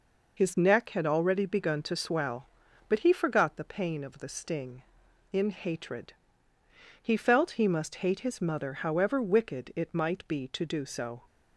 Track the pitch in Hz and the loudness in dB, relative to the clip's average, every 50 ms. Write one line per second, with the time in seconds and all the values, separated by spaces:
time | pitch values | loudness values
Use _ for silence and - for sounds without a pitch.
0 | _ _ _ _ _ _ _ - 196 180 - 185 175 190 202 233 - - - 185 | _ _ _ _ _ _ _ 0 0 2 4 4 6 6 6 6 4 0 -4 -2
1 | 160 156 151 160 170 185 190 196 202 180 - 202 - 170 151 147 147 - 175 - | 0 2 2 2 4 2 2 2 0 0 -2 0 0 0 -2 -2 -2 -6 -6 -6
2 | - - 170 160 143 131 120 127 - _ _ _ _ _ - - _ _ 214 214 | -4 -2 -2 -2 -2 -2 -4 -8 -10 _ _ _ _ _ -20 -20 _ _ -2 4
3 | - 349 359 - - 294 - 220 175 156 _ - 151 _ - - 190 170 160 147 | 4 4 4 4 2 4 4 4 4 4 _ -8 -14 _ -6 -4 -4 -2 -2 -4
4 | 139 131 - - 135 131 - - - - 170 147 131 127 123 127 _ _ _ - | -6 -10 -10 -12 -12 -10 -10 -12 -6 -6 -6 -6 -6 -8 -12 -16 _ _ _ -20
5 | _ _ _ _ _ _ - 190 202 214 185 - - 175 165 - - - 127 120 | _ _ _ _ _ _ -2 0 0 0 -2 -4 -4 -4 -4 -4 -6 -10 -10 -10
6 | - - - _ _ _ _ _ _ _ _ _ _ _ _ - - - - - | -10 -14 -20 _ _ _ _ _ _ _ _ _ _ _ _ -20 -20 -20 -20 -8
7 | _ - 226 208 - - 240 262 339 - - - 220 196 175 160 156 - - - | _ 0 0 2 4 4 4 4 4 2 0 0 2 2 2 0 -2 -6 -8 -2
8 | - 180 190 - - 254 - - 185 165 156 147 139 135 135 - - 160 156 175 | 0 0 0 0 -2 -6 -4 -2 -2 -2 -2 -2 -4 -6 -8 -4 -4 -2 2 2
9 | 190 - 277 277 240 185 185 226 220 - 143 127 123 - - 165 165 - - 170 | 2 2 2 0 0 4 2 2 2 2 -8 -8 -8 -8 -6 -6 -6 -2 -2 -2
10 | 156 160 180 - - _ 160 143 131 - - - 175 151 165 156 135 - - - | 0 0 -2 -6 -4 _ -4 -4 -4 -8 -6 -6 -4 -4 -2 -4 -4 -6 -6 -6
11 | 123 120 120 120 - _ _ _ _ _ _ | -6 -6 -8 -12 -16 _ _ _ _ _ _